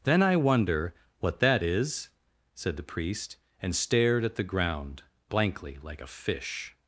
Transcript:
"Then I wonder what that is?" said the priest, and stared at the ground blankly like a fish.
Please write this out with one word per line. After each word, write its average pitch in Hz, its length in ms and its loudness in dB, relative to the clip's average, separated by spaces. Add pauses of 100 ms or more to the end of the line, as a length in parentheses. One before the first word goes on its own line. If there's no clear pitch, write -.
"Then 170 200 4
I 185 120 4
wonder 104 580 2 (260)
what 87 200 0
that 123 220 4
is?" 95 480 -2 (460)
said 78 220 -4
the 73 60 -10
priest, - 540 -6 (240)
and 92 140 -2
stared 117 480 2
at 113 120 -4
the 110 80 -2
ground 82 600 -2 (260)
blankly 90 520 -2
like 78 220 -12
a - 60 -12
fish. - 680 -8 (120)